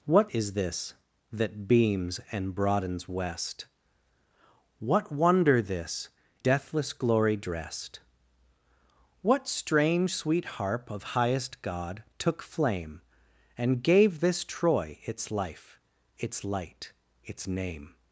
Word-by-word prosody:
What 200 +7 +6
is 110 -4 -2
this 90 -4 -3 0.4
that 105 -2 -3
beams 100 -7 +3
and 95 -4 -4
broadens 95 -3 -1
west? 90 -2 -5 1.1
What 195 - +1
wonder 160 -4 +6
this, 90 -6 -5 0.3
deathless 140 +2 +1
glory 110 -4 +3
dressed? 85 -5 -7 1.2
What 265 +6 +3
strange, 175 - +2
sweet 165 0 0
harp 120 +4 -4
of 105 -2 -8
highest 125 +1 0
god 90 +1 -6 0.2
took 170 -2 -1
flame 90 - -2 0.5
And 120 +1 0
gave 190 +1 +7
this 175 +1 +2
Troy 115 - 0
its 115 0 -5
life, 100 -7 -6 0.4
its - - -5
light, 100 -4 -6 0.3
its - - -10
name? 90 -6 -6
115 Hz, 110 wpm, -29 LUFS, 95-155 Hz, 1.2 s, gave